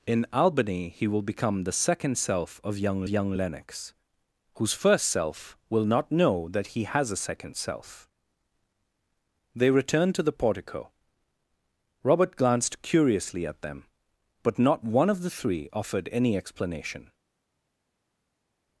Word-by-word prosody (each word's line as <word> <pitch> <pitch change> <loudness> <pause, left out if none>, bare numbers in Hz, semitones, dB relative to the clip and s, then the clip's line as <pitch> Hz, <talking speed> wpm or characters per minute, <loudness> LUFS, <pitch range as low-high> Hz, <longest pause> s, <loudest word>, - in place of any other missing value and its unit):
In 115 0 +2
Albany 125 - +2
he 90 +6 -3
will 105 0 0
become 100 -2 -2
the 95 - -4
second 150 - +1
self 90 -8 -1
of 105 0 -5
young 95 -2 -2
young 100 -2 -1
Lennox, 90 -5 -7 0.6
whose 110 -2 0
first 200 -2 +4
self 75 - -3
will 110 -1 +1
not 120 +8 +1
know 125 - +3
that 100 +3 -3
he 115 - -4
has 140 +2 0
a 95 - -4
second - - -6
self." - - -8 1.5
They 125 +2 +4
returned 155 +7 +3
to 185 - 0
the 150 -3 +1
portico. 100 -10 -3 1.1
Robert 180 +1 +4
glanced 120 -2 +2
curiously 120 - +2
at 75 - -10
them, 70 -3 -11 0.6
but - - 0
not - - +4
one 115 - +4
of 195 -4 -1
the 180 - -3
three 80 - -4
offered - - -4
any 120 -3 +2
explanation. 85 -4 -7
110 Hz, 135 wpm, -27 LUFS, 95-145 Hz, 1.5 s, first